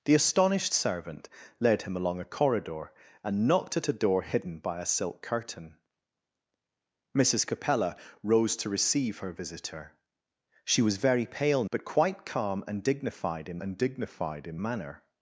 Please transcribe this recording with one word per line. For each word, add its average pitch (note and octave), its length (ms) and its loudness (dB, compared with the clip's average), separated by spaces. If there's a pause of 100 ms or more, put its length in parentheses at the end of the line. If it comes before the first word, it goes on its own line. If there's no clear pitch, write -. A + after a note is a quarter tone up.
The D3 100 6
astonished F#3+ 580 2
servant E2+ 580 -2 (300)
led A2+ 220 4
him F#2+ 160 -6
along F2+ 240 0
a F2 40 -8
corridor F#2 680 -2 (300)
and G2+ 240 0
knocked F3 280 0
at D#3+ 140 0
a C#3+ 40 0
door F#2+ 300 2
hidden F2+ 360 -4
by F2 220 -4
a F2 40 -6
silk - 360 -4
curtain. F#2 560 -8 (1400)
Missus B2+ 300 2
Capella A2 540 0 (260)
rose A2+ 340 4
to - 120 -6
receive G#2+ 500 0
her F#2 140 -6
visitor. E2 640 -10 (680)
She - 180 2
was G#2+ 160 4
very B2 280 4
pale C#3 460 0
but A#2 120 -2
quite F3+ 420 0
calm G2+ 420 -2
and G#2 160 -4
dignified F#2 680 -2
in F2 140 -8
and F#2+ 160 -6
dignified G#2+ 720 -4
in E2 160 -8
manner. G2 420 -6 (180)